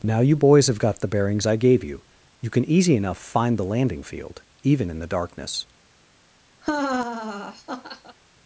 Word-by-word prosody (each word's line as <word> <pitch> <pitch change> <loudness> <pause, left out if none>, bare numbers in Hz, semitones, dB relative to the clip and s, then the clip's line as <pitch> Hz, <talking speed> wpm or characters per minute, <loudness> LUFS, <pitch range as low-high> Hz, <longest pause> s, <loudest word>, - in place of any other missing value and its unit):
"Now 110 +2 0
you 140 +5 +5
boys 145 -2 +7
have 125 -5 0
got 110 -2 -1
the - - -2
bearings 105 0 -1
I 110 0 +2
gave 125 +2 +4
you. 70 -2 -11 0.4
You 115 - -7
can 120 +3 0
easy 165 +1 +4
enough 100 -6 -4
find 115 0 -1
the 100 - -3
landing 110 - -2
field, 70 - -14 0.2
even 135 -8 +1
in 80 - -10
the 85 +1 -10
darkness. 85 0 -6
110 Hz, 155 wpm, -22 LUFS, 100-130 Hz, 0.4 s, boys